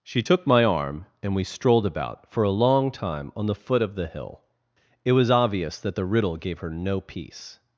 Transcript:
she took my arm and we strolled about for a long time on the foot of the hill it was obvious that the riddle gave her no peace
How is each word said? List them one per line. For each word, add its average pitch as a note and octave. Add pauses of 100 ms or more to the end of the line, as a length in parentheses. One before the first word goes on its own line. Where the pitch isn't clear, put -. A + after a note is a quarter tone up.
she A#2+
took F3+
my A#2+
arm D#2 (160)
and G2
we F#2+
strolled A#2
about C#2
for A2+
a G2+
long C3
time D2+
on G#2+
the G#2
foot B2
of G2+
the F2+
hill C2+ (640)
it B2+
was B2+
obvious G2+
that G2
the F#2+
riddle F#2+
gave E2+
her E2+
no F#2+
peace - (180)